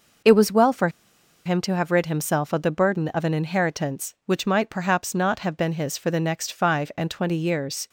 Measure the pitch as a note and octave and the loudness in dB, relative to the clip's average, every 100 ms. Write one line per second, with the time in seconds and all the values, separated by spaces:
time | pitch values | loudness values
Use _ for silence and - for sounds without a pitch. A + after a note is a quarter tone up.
0 | _ _ A3 G#3+ G#3 G#3 A#3+ B3+ E3+ - | _ _ 6 6 6 4 2 2 -2 -4
1 | _ _ _ _ F3 F3+ F#3 F3+ F3 F3 | _ _ _ _ -2 -2 0 -2 2 2
2 | E3+ D#3 - D#3 D3 D#3+ E3+ D#3 F#3+ F#3 | 2 -4 0 -2 0 0 -2 2 0 2
3 | D#3 E3 D#3+ D#3 D#3+ F#3+ E3+ - D3 C3+ | -2 -2 -2 -2 -2 0 0 -2 -6 -6
4 | - _ - F#3 G3+ G3 A3 G3 F3+ F3+ | -12 _ -4 -2 0 0 0 -4 0 0
5 | - F#3 F#3 - F#3 D#3 E3 E3 C#3+ - | 0 -2 -2 -2 -6 -2 -4 -2 -4 -4
6 | E3+ E3 D#3+ E3 - - F3 D3+ D3 - | -2 0 -2 -4 -8 -2 0 0 -4 -6
7 | D#3+ - F3 E3 E3+ E3 C#3 - - | -6 -4 -2 -2 -2 -2 -4 -8 -10